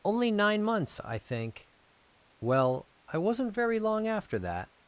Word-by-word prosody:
"Only 230 Hz, +3 st, +3 dB
nine 210 Hz, 0 st, +4 dB
months, 215 Hz, -, 0 dB
I 115 Hz, -1 st, -6 dB
think, 115 Hz, +1 st, -8 dB, 0.7 s
"Well; 130 Hz, +2 st, +2 dB, 0.2 s
I 155 Hz, -, -3 dB
wasn't 230 Hz, +5 st, 0 dB
very 230 Hz, -1 st, +2 dB
long 220 Hz, 0 st, +1 dB
after 205 Hz, -, -2 dB
that. 90 Hz, 0 st, -6 dB
205 Hz, 150 wpm, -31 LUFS, -, 0.7 s, nine